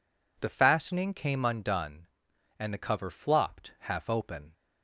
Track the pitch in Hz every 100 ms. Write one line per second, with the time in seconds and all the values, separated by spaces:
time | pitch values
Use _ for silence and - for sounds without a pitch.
0 | _ _ _ _ 110 - 139 156 - 180
1 | 190 190 147 135 123 117 104 95 78 78
2 | 82 _ _ _ _ _ 107 104 - 107
3 | 92 - - 151 98 - - - - 87
4 | - 113 - 80 76 _ _ _